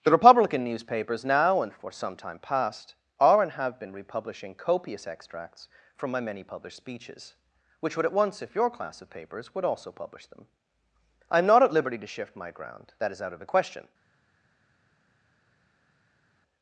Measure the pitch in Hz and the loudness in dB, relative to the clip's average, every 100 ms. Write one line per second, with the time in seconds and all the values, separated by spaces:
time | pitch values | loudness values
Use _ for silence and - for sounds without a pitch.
0 | 156 156 233 247 202 139 120 113 - 113 | 4 8 10 8 4 0 -2 -6 -4 -6
1 | 107 113 131 139 170 190 110 - 98 - | -4 -4 2 2 4 2 -2 -8 -14 -8
2 | 107 92 98 85 - 135 113 - - _ | -8 -8 -12 -14 -4 -2 -2 -6 -20 _
3 | _ _ 143 208 175 147 131 120 98 98 | _ _ 6 6 2 -2 -6 -6 -14 -14
4 | 98 113 110 101 98 92 - 180 180 101 | -8 -8 -8 -12 -14 -8 -2 -2 -2 -12
5 | - 80 - 85 85 - - _ _ _ | -10 -14 -12 -14 -14 -18 -20 _ _ _
6 | 139 127 113 98 92 90 90 - - 120 | -6 -4 -6 -8 -12 -14 -14 -16 -16 -16
7 | - - - _ _ _ _ _ 160 160 | -16 -18 -20 _ _ _ _ _ -6 -2
8 | 160 190 208 190 - 190 240 - 82 - | 0 0 0 -2 -8 -2 -2 -2 -12 -12
9 | - 90 80 98 123 190 180 117 95 - | -16 -16 -12 -12 -10 -4 -4 -4 -8 -14
10 | 82 - - - - _ _ _ _ _ | -14 -14 -20 -20 -20 _ _ _ _ _
11 | _ _ _ 170 185 233 247 156 131 117 | _ _ _ 2 6 6 6 4 0 -6
12 | 104 - 104 101 87 85 65 52 - _ | -10 -10 -10 -10 -14 -12 -16 -16 -20 _
13 | 104 92 95 87 98 190 - - - _ | -6 -6 -10 -10 0 0 0 -12 -20 _
14 | _ _ _ _ _ _ _ _ _ _ | _ _ _ _ _ _ _ _ _ _
15 | _ _ _ _ _ _ _ _ _ _ | _ _ _ _ _ _ _ _ _ _
16 | _ _ _ _ _ _ | _ _ _ _ _ _